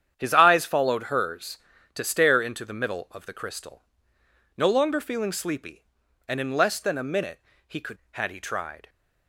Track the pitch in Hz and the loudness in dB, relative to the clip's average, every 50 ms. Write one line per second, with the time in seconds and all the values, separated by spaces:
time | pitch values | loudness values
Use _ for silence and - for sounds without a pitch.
0 | _ _ _ _ 135 120 151 147 165 175 175 170 160 - - 147 135 131 120 113 | _ _ _ _ -4 4 6 8 8 8 8 6 2 0 0 2 2 2 0 0
1 | 113 - 143 127 101 82 82 85 - - - _ _ _ _ _ _ _ _ - | -2 -2 -2 0 0 -2 -6 -12 -14 -16 -16 _ _ _ _ _ _ _ _ -8
2 | 123 - - - 160 156 135 123 113 120 117 - 113 104 107 107 123 110 98 87 | -6 -4 2 6 6 6 6 6 4 -2 -8 -10 -10 -10 -6 -4 -2 -2 -2 -6
3 | - _ - 95 - - 92 - - 98 - - - - - _ _ _ _ _ | -8 _ -16 -14 -14 -14 -12 -10 -10 -10 -10 -12 -14 -16 -20 _ _ _ _ _
4 | _ _ _ _ _ _ _ _ _ _ _ - 147 190 220 262 294 311 302 294 | _ _ _ _ _ _ _ _ _ _ _ 0 0 2 2 2 0 0 -2 -4
5 | - - 240 233 214 202 180 - - 175 156 139 - 82 76 _ _ _ _ _ | -6 -6 -6 -4 -4 -4 -4 -4 -4 -6 -6 -6 -8 -16 -20 _ _ _ _ _
6 | _ _ _ _ _ - 131 131 135 131 135 143 170 208 - - - 202 160 135 | _ _ _ _ _ -8 -6 -4 -4 -2 2 2 2 2 2 -2 -4 -2 -2 -2
7 | 127 135 160 202 165 92 80 _ _ _ _ _ _ _ - 151 - - 113 _ | -4 -2 -2 -4 -4 -4 -10 _ _ _ _ _ _ _ -10 -10 -10 -10 -14 _
8 | _ _ - - 110 95 95 92 - - 113 98 85 78 76 80 - _ _ _ | _ _ -6 -6 -6 -6 -6 -10 -10 -6 -6 -6 -6 -8 -12 -16 -20 _ _ _
9 | _ _ _ _ _ | _ _ _ _ _